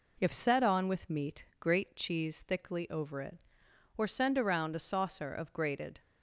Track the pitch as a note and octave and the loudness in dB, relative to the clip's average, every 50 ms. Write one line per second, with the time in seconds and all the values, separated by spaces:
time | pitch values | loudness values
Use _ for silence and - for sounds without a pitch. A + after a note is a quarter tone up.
0 | _ _ _ - F#3 E3+ - - - A#3+ A#3+ C4 B3+ G#3 F#3+ F#3 F#3+ F#3+ F#3+ F3 | _ _ _ 0 0 0 0 2 2 4 4 6 6 6 4 4 2 0 -2 -2
1 | - - D#3+ D3 C#3+ D3+ - - - - _ _ - E3 F3 F#3+ G3+ - _ - | -2 -4 -4 -2 -2 -4 -6 -10 -16 -16 _ _ 2 2 4 4 2 -2 _ -6
2 | - - E3+ E3 D#3+ D#3 D#3 - - - F#3 F3 - - F3+ F3 E3+ - - D#3+ | -4 -2 0 0 0 -2 -4 -8 -4 -4 -4 -4 -2 -4 -4 -4 -4 -4 -4 -4
3 | D3+ C#3+ C#3+ C#3 C3+ - E3+ F3 - - _ _ _ _ - - _ _ _ - | -4 -4 -6 -8 -8 -8 -12 -14 -20 -20 _ _ _ _ -20 -20 _ _ _ -2
4 | G#3+ G3+ - - B3+ C4+ C4+ C4+ A#3 G3+ F3+ E3 D#3+ D#3+ D#3 E3 - - - F#3+ | -2 -2 0 0 2 2 2 2 2 2 2 2 0 -2 -4 -4 -4 -2 0 0
5 | F#3+ F3+ - - D#3 C#3 - - D#3+ - _ - D#3+ D3 C#3+ C#3 D3 - - - | 0 -2 -4 -8 -8 -6 -6 -6 -8 -6 _ -2 0 0 -2 -4 -8 -12 -12 -16
6 | _ _ _ _ | _ _ _ _